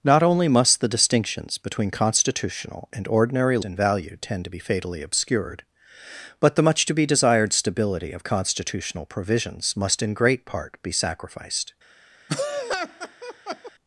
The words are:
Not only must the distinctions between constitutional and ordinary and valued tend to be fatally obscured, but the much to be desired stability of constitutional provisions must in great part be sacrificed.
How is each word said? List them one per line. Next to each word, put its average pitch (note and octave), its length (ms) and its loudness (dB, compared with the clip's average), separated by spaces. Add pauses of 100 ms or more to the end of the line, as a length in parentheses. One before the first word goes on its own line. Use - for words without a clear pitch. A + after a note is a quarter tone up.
Not D3 200 8
only F3 240 4
must B2 340 6
the B2 60 2
distinctions - 720 0
between - 320 -4
constitutional - 1000 -2
and G2 160 -8
ordinary B2+ 560 2
and F2+ 120 -8
valued G2 460 0
tend F#2 220 -6
to F2 60 -8
be F2+ 100 -10
fatally F2+ 420 -4
obscured, - 640 -2 (760)
but - 160 6
the D#3+ 80 4
much D#3 240 4
to D#3+ 80 -2
be D#3 100 2
desired A#2+ 480 4
stability F#2+ 600 -2
of E2+ 100 -12
constitutional F#2 840 -4
provisions F#2+ 680 -2
must G2 280 0
in G#2+ 100 -2
great B2 320 2
part - 380 -10
be F2 80 -6
sacrificed. - 840 -6 (2250)